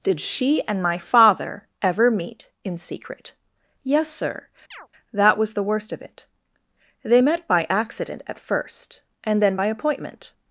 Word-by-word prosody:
Did 190 -5 0
she 275 - +1
and 205 -3 -2
my 175 -1 0
father 210 +1 +4
ever 205 +5 +3
meet 220 0 -5
in 185 -4 -6
secret?'' 170 - -6 0.5
Yes, 300 +4 +1
sir, 310 - -4 0.6
that 210 +1 +5
was 220 0 0
the 205 - -2
worst 215 +2 -3
of - - -7
it. - - -19 0.8
They 240 +1 +5
met 330 +6 +2
by 170 -2 +2
accident 215 +4 -3
at - - -9
first, - - -5 0.2
and 215 -1 0
then 195 -2 +3
by 190 +1 -1
appointment. 220 +8 -4
215 Hz, 155 wpm, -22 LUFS, 195-245 Hz, 0.8 s, that